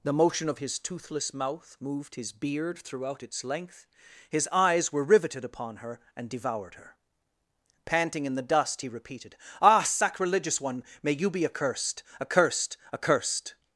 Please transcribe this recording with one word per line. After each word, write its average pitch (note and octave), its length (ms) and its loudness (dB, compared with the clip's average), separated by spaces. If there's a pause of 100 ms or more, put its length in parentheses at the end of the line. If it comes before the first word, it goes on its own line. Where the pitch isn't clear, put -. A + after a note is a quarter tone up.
The C#3+ 100 -2
motion D#3+ 360 2
of C#3 80 -4
his C#3 220 -6
toothless - 540 -8
mouth C3+ 460 -6
moved C#3+ 360 -8
his A#2 160 -8
beard D#3 480 -4
throughout C3 440 -8
its - 220 -12
length; D#3 420 -8 (440)
his D#3 200 0
eyes F3 420 4
were C#3+ 120 0
riveted D#3 400 4
upon A2+ 340 -8
her A#2 220 -12 (160)
and A#2+ 140 -10
devoured A2+ 460 -4
her; - 200 -20 (880)
panting E3 420 0
in C3+ 80 -4
the C3 80 -4
dust C#3+ 400 0
he C3+ 80 -8
repeated: - 480 -14 (260)
"Ah! G#3 200 8
sacrilegious F3+ 760 0
one! B2+ 240 -4 (180)
May D3 100 2
you E3 180 2
be E3+ 160 2
accursed! - 560 -2 (180)
accursed! - 560 2 (160)
accursed!" - 600 0 (220)